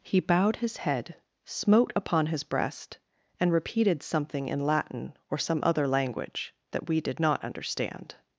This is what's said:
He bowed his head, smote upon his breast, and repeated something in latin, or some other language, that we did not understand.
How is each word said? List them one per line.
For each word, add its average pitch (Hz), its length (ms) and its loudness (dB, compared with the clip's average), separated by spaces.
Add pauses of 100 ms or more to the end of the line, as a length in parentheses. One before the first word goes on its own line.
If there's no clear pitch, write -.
He - 180 2
bowed 190 380 2
his 233 200 -4
head, 135 400 -2 (280)
smote - 520 4
upon 160 320 2
his 160 160 -2
breast, - 540 -4 (420)
and 175 120 4
repeated 170 500 2
something 147 460 -2
in 143 180 0
latin, 135 480 -2 (160)
or 151 80 -2
some 165 240 0
other 151 260 2
language, - 680 -2 (180)
that - 160 -4
we 160 120 0
did 131 200 -4
not 156 240 2
understand. - 720 -6 (240)